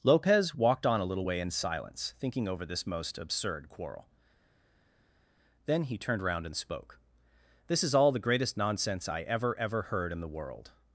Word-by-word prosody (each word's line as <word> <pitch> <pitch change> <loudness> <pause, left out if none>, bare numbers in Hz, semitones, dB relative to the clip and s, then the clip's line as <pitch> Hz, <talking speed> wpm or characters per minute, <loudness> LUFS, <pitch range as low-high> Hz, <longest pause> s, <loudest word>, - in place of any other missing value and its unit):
Lopez 190 0 +6
walked 120 +1 +4
on 115 -1 +4
a 95 - -1
little 95 0 -3
way 90 -1 -1
in 90 - -3
silence, 70 -4 -3
thinking 125 -5 -3
over 90 -1 -5
this 85 +1 -4
most 85 -4 -5
absurd - - -3
quarrel. - - -11 1.6
Then 160 +3 +2
he 120 -7 -5
turned 115 -3 -2
round 85 -3 -1
and 75 - -10
spoke. - - -7 0.7
"This 170 0 +3
is 155 -5 +1
all 140 +1 +8
the 125 - -2
greatest 120 +1 +2
nonsense 100 -2 -1
I 80 +2 -3
ever 120 +3 -1
ever 110 -1 -1
heard 90 -4 -3
in 85 0 -6
the 80 -2 -9
world. 70 -4 -11
105 Hz, 180 wpm, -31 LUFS, 90-125 Hz, 1.6 s, all